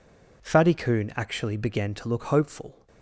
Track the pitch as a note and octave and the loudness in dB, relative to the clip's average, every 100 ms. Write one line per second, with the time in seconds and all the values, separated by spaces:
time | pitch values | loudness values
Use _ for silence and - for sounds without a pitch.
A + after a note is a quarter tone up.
0 | _ - - - - D#3+ E3 D#3+ - A#2 | _ -20 -20 -20 2 4 6 2 0 0
1 | G#2 - A2 - A2+ G#2+ A2+ G#2+ G#2 G#2 | 0 -6 -8 -6 -6 -4 -2 -2 -4 -6
2 | A#2 A#2 - D3 D3+ - - - _ - | -4 -4 2 2 2 -8 -16 -18 _ -20